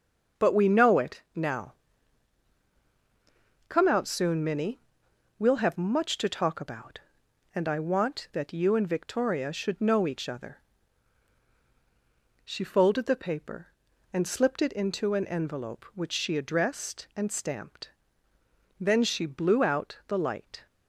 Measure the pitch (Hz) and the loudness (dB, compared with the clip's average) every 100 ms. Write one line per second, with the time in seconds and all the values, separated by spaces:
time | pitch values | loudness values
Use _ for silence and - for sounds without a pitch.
0 | _ _ _ _ 214 208 202 202 240 170 | _ _ _ _ 2 6 6 6 6 6
1 | 123 - _ 170 156 127 95 _ _ _ | 2 -8 _ -6 -4 -4 -8 _ _ _
2 | _ _ _ _ _ _ _ _ _ _ | _ _ _ _ _ _ _ _ _ _
3 | _ _ _ _ _ _ _ 330 359 208 | _ _ _ _ _ _ _ 4 4 4
4 | - - 175 165 156 151 165 254 _ _ | 0 -2 0 0 -2 -2 -4 -6 _ _
5 | _ _ _ _ 220 262 214 - 185 269 | _ _ _ _ 2 4 0 0 -2 -2
6 | 330 - 208 - 165 - 147 113 - - | -2 -4 -4 0 -2 -2 -12 -12 -14 -20
7 | _ _ _ _ _ 180 160 151 160 185 | _ _ _ _ _ -4 -2 -2 0 0
8 | 233 - - 165 147 165 180 220 190 165 | 0 -4 -8 -8 -6 0 2 2 0 -2
9 | - 240 240 160 135 156 - 185 214 220 | -4 -4 -2 -2 -4 -4 -6 -2 2 2
10 | 170 127 - 123 - - _ _ _ _ | 0 -2 -8 -10 -12 -18 _ _ _ _
11 | _ _ _ _ _ _ _ _ _ _ | _ _ _ _ _ _ _ _ _ _
12 | _ _ _ _ - - 185 202 185 208 | _ _ _ _ -14 -10 0 4 4 4
13 | 240 254 - 151 - - - _ _ _ | 0 -2 -2 -6 -8 -14 -16 _ _ _
14 | _ 185 180 - 254 - 294 202 196 185 | _ -4 -4 2 2 2 -2 0 -4 -2
15 | 208 202 - 170 156 143 117 - - 190 | -2 0 -2 -4 -4 -4 -8 -10 -14 -8
16 | 165 - - 151 139 165 202 - - - | -6 -4 -2 -2 0 0 0 -2 -12 -12
17 | - - 208 - - 127 - - - _ | -14 -6 -6 -4 -6 -8 -10 -16 -20 _
18 | _ _ _ _ _ _ _ _ 185 220 | _ _ _ _ _ _ _ _ 2 2
19 | 233 - 165 135 165 240 208 143 - - | 2 -2 -6 -2 2 4 4 0 -4 -16
20 | - 202 147 107 _ - _ _ | -6 -2 -2 -4 _ -20 _ _